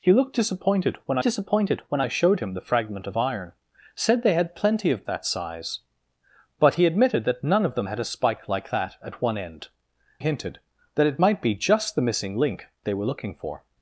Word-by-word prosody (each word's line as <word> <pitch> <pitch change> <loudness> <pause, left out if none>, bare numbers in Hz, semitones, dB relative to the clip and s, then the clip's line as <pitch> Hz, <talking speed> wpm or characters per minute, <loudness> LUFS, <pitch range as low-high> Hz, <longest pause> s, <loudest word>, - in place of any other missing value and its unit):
He 180 - +7
looked 265 +5 +3
disappointed 195 -4 +1
when 135 -1 0
disappointed 210 -1 +1
when 145 -1 0
I 130 - +1
showed 175 - +3
him 95 - -5
the 90 - -6
fragment 110 -5 -2
of 100 +3 -6
iron; 105 -8 -2 0.4
said 235 +2 +2
they 220 - +5
had 170 0 +1
plenty 210 +1 +1
of 115 -7 -3
that - - -5
size; 85 -1 -4 0.8
but - - +6
he 175 0 +6
admitted 195 - +3
that 125 +2 -1
none 190 +4 +4
of - - -6
them 100 - -2
had 105 +2 -6
a 120 - -2
spike - - -1
like - - -3
that - - -2
at - - -12
one 115 -3 0
end, 85 -6 -9 0.5
hinted 150 -1 -4 0.4
that 150 - +5
it 150 -1 0
might 195 +3 +4
be 115 -2 +2
just 215 - +2
the - - +2
missing 105 -5 -1
link 145 +6 -1 0.2
they 105 - -1
were 100 +1 -3
looking 110 -7 -5
for. - - -9
140 Hz, 210 wpm, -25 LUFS, -, 0.8 s, He